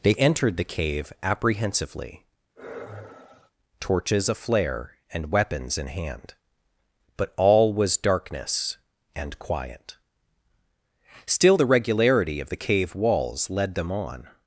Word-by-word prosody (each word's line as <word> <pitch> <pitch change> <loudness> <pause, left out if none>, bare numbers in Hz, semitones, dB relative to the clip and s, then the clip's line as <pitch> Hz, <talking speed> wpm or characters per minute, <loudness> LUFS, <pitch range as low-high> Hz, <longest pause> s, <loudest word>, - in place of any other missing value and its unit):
They 105 +1 +5
entered 135 - +2
the 85 - -1
cave 75 -4 -5
apprehensively, 110 -3 -2 1.5
torches 95 +2 0
aflare - - -2 0.2
and 80 -2 -7
weapons 75 -12 0
in - - -7
hand. 70 -3 -10 0.8
But - - -4
all 105 +3 +6
was 100 -2 +2
darkness 95 -4 -2 0.4
and 75 0 -9
quiet. 65 0 -8 1.3
Still, 190 +2 +6
the 145 -8 +3
regularity 115 - +3
of 65 - -10
the - - -7
cave 95 -3 -1
walls 100 - -1
led 100 -1 -3
them 85 +1 -4
on. 95 -11 -7
95 Hz, 110 wpm, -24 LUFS, 80-110 Hz, 1.5 s, all